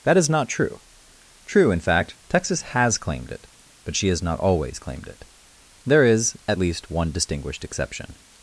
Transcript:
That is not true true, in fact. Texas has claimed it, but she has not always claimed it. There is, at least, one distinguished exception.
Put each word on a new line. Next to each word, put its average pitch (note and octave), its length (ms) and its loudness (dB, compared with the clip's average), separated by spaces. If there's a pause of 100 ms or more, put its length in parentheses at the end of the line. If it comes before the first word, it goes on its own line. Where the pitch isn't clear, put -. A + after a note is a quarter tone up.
That E3 140 4
is D#3 140 4
not D3+ 180 0
true - 300 -2 (640)
true, F#3 240 4
in F2 100 2
fact. F2 380 0 (100)
Texas F3+ 340 -2 (120)
has B2 240 2
claimed C2+ 340 -6
it, - 140 -14 (380)
but - 120 -8
she G2+ 120 0
has F2 160 0
not E2 160 -2
always D#2 400 0
claimed C2+ 280 -12
it. - 180 -20 (600)
There C#3 200 6
is, A2+ 300 2 (120)
at G2+ 120 0
least, F2 340 -2
one E2 200 0
distinguished C#2+ 540 -6
exception. - 520 -10 (260)